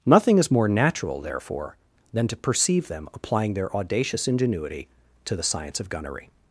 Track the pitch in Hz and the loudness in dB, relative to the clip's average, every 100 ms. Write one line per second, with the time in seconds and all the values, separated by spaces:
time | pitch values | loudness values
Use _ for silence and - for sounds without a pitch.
0 | - 180 240 196 - 123 107 104 147 - | 8 6 8 4 6 4 4 4 2 0
1 | 82 69 69 65 - 71 76 - _ _ | -6 -6 -6 -8 -8 -8 -8 -14 _ _
2 | _ 113 117 117 - 120 - 180 - 78 | _ -2 -2 -2 -2 0 2 0 -2 -12
3 | 76 - - 107 107 98 95 101 90 104 | -12 -16 -4 -2 0 -2 -4 -4 -2 -2
4 | 135 113 - 123 127 90 76 76 - _ | -2 -2 -2 0 0 -2 -6 -10 -12 _
5 | _ _ - 92 - 78 76 - 95 80 | _ _ -6 -4 -4 -6 -8 -10 -8 -8
6 | 71 69 - _ _ | -8 -12 -14 _ _